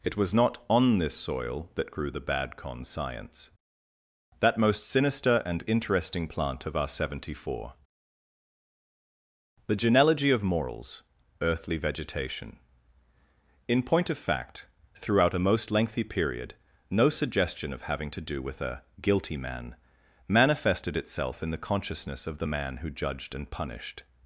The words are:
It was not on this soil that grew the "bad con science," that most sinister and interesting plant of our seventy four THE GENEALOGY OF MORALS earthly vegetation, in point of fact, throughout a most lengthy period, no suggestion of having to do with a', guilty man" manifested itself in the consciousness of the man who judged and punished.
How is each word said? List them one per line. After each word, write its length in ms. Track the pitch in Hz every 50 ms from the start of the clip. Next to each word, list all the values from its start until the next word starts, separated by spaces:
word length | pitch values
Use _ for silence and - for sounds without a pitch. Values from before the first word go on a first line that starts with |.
| -
It 140 | - -
was 160 | 101 101 95 98
not 240 | 117 120 - - - - -
on 280 | 107 120 127 127 113
this 180 | 95 82 71 -
soil 540 | - - - 71 64 60 60 64 76 82 - _
that 160 | 82 78 -
grew 180 | - 80 76 71
the 120 | 65 69
"bad 340 | 67 71 71 67 67 62 -
con 260 | - - 69 64 62 64
science," 680 | - - 85 73 65 62 55 50 - - - - - _ _ _ _ _ _ _ _ _ _ _ _ _ _ _ _ _ _
that 180 | 110 113 -
most 320 | 110 110 107 104 - - -
sinister 540 | - 131 139 143 - - - 127 120 117 -
and 180 | 87 85 85 -
interesting 600 | - 110 113 - - 98 90 - - - 90 82
plant 400 | 76 - - 76 69 67 67 -
of 80 | 80 73
our 140 | 76 73
seventy 540 | 71 - - 82 69 73 67 - - 71 -
four 320 | - 76 65 57 55 58 - _ _ _ _ _ _ _ _ _ _ _ _ _ _ _ _ _ _ _ _ _ _ _ _ _ _ _ _ _ _ _ _ _ _ _ _ _ _
THE 80 | - 107
GENEALOGY 540 | 101 113 117 113 127 143 156 160 143 139 139
OF 120 | 131 110
MORALS 640 | 101 92 87 82 69 62 58 57 57 - - - _ _ _ _ _ _ _ _
earthly 380 | 82 82 82 78 - - 85 78
vegetation, 840 | 73 78 71 80 76 - - 76 67 65 - - 57 53 - - _ _ _ _ _ _ _ _ _ _ _ _ _ _ _ _ _ _ _ _ _
in 160 | - 120 127
point 260 | 127 - 160 175 175 -
of 100 | 151 -
fact, 480 | - - 78 64 60 - _ - - _ _ _ - _ _
throughout 400 | - - - 104 98 87 87 92
a 100 | 90 90
most 280 | 95 107 110 - -
lengthy 320 | 104 107 113 110 - 123 107
period, 500 | - - 98 82 69 62 60 62 58 - _ _ _ _ _ _ _
no 180 | 92 107 120 151
suggestion 640 | 151 - - 80 - 98 90 85 - - - 71
of 100 | 67 64
having 300 | - - 76 73 76 73
to 80 | - 95
do 200 | 80 - 71 69
with 220 | 65 67 65 -
a', 220 | 69 62 62 - _ _ _ -
guilty 340 | - 101 101 98 - - 78
man" 380 | 69 65 62 64 62 58 60 58 _ _ _ _ _ _ _ _ _ _ -
manifested 680 | 98 113 127 143 151 - - 107 87 - - 90 73
itself 460 | 76 - - - - 71 64 - -
in 80 | 82 80
the 140 | 80 - -
consciousness 640 | - 104 98 - - 98 - - 78 69 - - 82
of 100 | 78 73
the 80 | 85
man 340 | 78 76 73 71 67 65 64
who 120 | 73 82
judged 440 | 71 - 78 71 67 65 - - -
and 140 | 69 73 -
punished. 540 | - - 82 65 57 55 - - - - - _ _ _ -